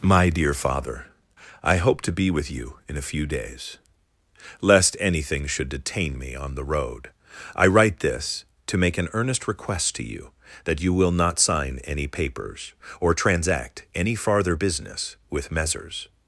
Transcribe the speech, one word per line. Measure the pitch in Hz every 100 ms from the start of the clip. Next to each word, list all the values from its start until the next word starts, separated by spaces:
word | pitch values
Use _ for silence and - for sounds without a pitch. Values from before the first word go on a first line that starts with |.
MY | 95 95 90
DEAR | 85 73
FATHER, | 67 64 67 65 - - _ _ _ - -
I | -
hope | 90 110 -
to | -
be | 85 95
with | 78 69
you | 67 60 - -
in | 71
a |
few | 71 76 73
days. | 73 57 - - - _ _ _ _ _ _ - -
Lest | 98 98 87 -
anything | 101 82 71 73
should | 69 - 65
detain | 69 - 107 80 64
me | 65
on | 65 69
the | 67
road, | 71 76 62 60 - _ _ - -
I | - 95
write | 104 110 -
this, | 73 62 - - _ _
to | - 92
make | 90 85
an | 85
earnest | 110 127 123 -
request | - - 92 - -
to |
you, | 57 82 - _ - -
that | - 78
you | 90
will | 90 90
not | 87 87 85
sign | - 80 69 64
any | - 73 69
papers, | - 71 - 50 - - _ - -
or | 85
transact | 82 110 87 80 73 58 - -
any | 85 98
farther | 113 - 104 90
business | 85 98 78 - - - - _
with | 73 -
Messrs. | 80 78 - 80 - - _